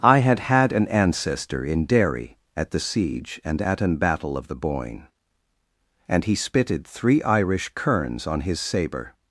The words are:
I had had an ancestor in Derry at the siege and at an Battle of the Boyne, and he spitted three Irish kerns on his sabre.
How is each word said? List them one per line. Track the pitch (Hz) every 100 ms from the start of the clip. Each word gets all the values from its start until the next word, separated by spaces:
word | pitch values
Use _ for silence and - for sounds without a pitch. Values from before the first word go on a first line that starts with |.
I | 120 139
had | 127 120
had | - 131 131
an | 107 104
ancestor | 107 92 - 85 67 - 67
in | 67 80
Derry | 78 120 90 62 60 _ _ -
at | 78
the | 82
siege | - 117 85 62 - -
and | - 78
at | 98 95
an | 95 78
Battle | 90 78 76
of | 67 65
the |
Boyne, | 65 78 69 60 53 - _ _ _ _ _ _ _ _ _ -
and | 87
he | 101
spitted | 104 - 131 123 80 -
three | - 117 147
Irish | - 107 95 95 -
kerns | - - 107 65 60
on | 78 78
his | 80 82
sabre. | - 101 80 69 58 _ _